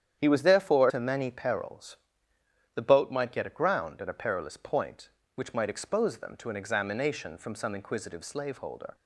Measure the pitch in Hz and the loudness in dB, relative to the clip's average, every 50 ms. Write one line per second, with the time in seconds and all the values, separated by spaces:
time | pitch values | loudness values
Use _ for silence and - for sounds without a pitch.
0 | _ _ _ _ 143 147 147 131 131 180 190 196 190 - 147 135 131 123 - 127 | _ _ _ _ 4 4 4 6 8 6 6 6 6 4 6 6 6 6 4 2
1 | 117 127 135 139 131 127 117 - - 127 113 87 - - - - - - - _ | -2 -2 -2 -2 -2 -4 -6 -4 -2 -2 -2 -2 -4 -8 -10 -16 -18 -18 -20 _
2 | _ _ _ _ _ _ _ _ _ _ _ _ _ _ _ 139 117 - 139 139 | _ _ _ _ _ _ _ _ _ _ _ _ _ _ _ -6 6 6 6 6
3 | - - 135 127 123 117 - 123 101 98 - - 151 185 196 135 82 80 65 - | 6 2 -2 -2 -2 -2 -2 -6 -6 -6 -4 -2 0 0 2 0 -2 -6 -8 -8
4 | 101 90 87 - - 120 98 90 78 69 - - - - - 139 95 64 - - | -8 -8 -8 -4 -2 -2 -2 -2 -4 -8 -12 -16 -8 -2 -2 -2 -2 -2 -8 -18
5 | - _ _ _ _ _ _ - 131 - - 117 107 104 101 - - _ - 214 | -20 _ _ _ _ _ _ -8 -8 -4 -2 -2 -2 -2 -4 -8 -6 _ 0 0
6 | 233 185 113 - - - 107 - - 120 104 101 98 107 113 101 101 101 101 117 | 0 0 -2 -6 -12 -14 -14 -10 -8 -6 -6 -6 -4 -2 0 0 0 0 -2 0
7 | 139 151 139 - - 85 80 85 - 120 107 - - 113 101 98 - - 131 107 | -2 -2 -2 -4 -10 -12 -12 -10 -10 -10 -8 -6 -6 -6 -6 -8 -6 -4 -6 -6
8 | - 101 87 85 - - - 147 143 143 131 - - 78 60 - - - - _ | -6 -8 -12 -12 -14 -8 -8 -6 -6 -6 -8 -8 -10 -10 -10 -10 -14 -16 -16 _
9 | _ | _